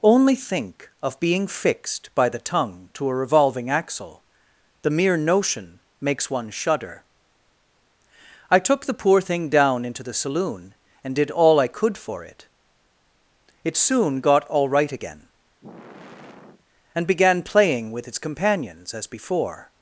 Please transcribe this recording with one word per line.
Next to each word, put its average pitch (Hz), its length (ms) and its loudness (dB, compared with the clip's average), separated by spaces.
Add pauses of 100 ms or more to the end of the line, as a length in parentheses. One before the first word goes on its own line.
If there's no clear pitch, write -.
Only 254 300 6
think 139 560 -6 (140)
of - 160 -4
being 175 260 0
fixed - 680 -4
by 123 120 4
the 113 120 -4
tongue 101 560 -4
to 139 120 -4
a 131 80 -2
revolving 131 540 2
axle, 131 540 -6 (580)
the 151 80 0
mere 175 260 2
notion 151 600 -2 (240)
makes 143 300 -4
one 117 180 -6
shudder! 110 540 -4 (1500)
I 185 80 6
took 277 300 0
the 254 80 -4
poor 190 260 4
thing 175 260 -4
down 135 380 2
into 120 160 -10
the 120 140 -12
saloon 139 580 -6 (300)
and 131 120 -6
did 143 140 0
all 160 300 6
I 131 80 2
could 208 320 -2
for 87 240 -12
it. - 240 -20 (1160)
It - 140 -4
soon 170 440 2
got 143 260 2
all 143 200 0
right 143 240 0
again, 80 360 -14 (1700)
and 170 100 -2
began 180 380 2
playing 135 480 2
with 120 160 -10
its 120 100 -12
companions 143 800 -6
as 107 100 -8
before. 110 640 -6 (120)